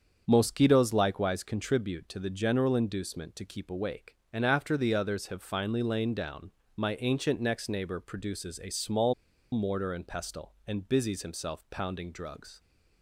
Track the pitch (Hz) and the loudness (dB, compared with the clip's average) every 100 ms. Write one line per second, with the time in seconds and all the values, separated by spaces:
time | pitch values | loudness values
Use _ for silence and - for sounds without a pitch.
0 | _ _ - 117 113 - 139 135 120 110 | _ _ 6 6 6 4 8 8 6 4
1 | 98 95 98 92 - 107 - 135 101 85 | 2 2 0 0 -4 -6 0 0 0 -8
2 | - 98 95 95 113 127 131 123 113 98 | -8 -6 -6 0 2 4 4 2 0 -2
3 | 90 - 80 - 98 101 - 92 101 82 | -6 -8 -10 -12 -10 -10 -8 -4 -4 -6
4 | - _ _ 113 120 143 - 151 120 107 | -16 _ _ -2 2 2 0 0 2 2
5 | 101 101 - 92 - 98 101 117 117 110 | 0 -4 -6 -10 -4 -2 0 0 0 0
6 | 113 104 78 69 - _ _ - 107 107 | 0 -2 -6 -8 -16 _ _ -4 -2 0
7 | 123 135 - 117 117 113 - 104 92 90 | 0 2 0 0 0 -2 -2 -4 -2 -6
8 | - 101 101 95 87 82 92 - - 107 | -8 -8 -6 -6 -8 -10 -8 -6 -2 2
9 | 117 123 _ _ _ 120 98 98 95 87 | 2 2 _ _ _ -2 0 0 -2 -4
10 | - 87 - 80 78 _ - 104 95 135 | -6 -8 -8 -10 -14 _ -6 -6 0 0
11 | 113 95 85 - 82 78 _ - 92 90 | 2 -4 -6 -8 -6 -8 _ -6 -4 -4
12 | 87 85 78 69 - - _ _ _ _ | -8 -10 -12 -12 -18 -20 _ _ _ _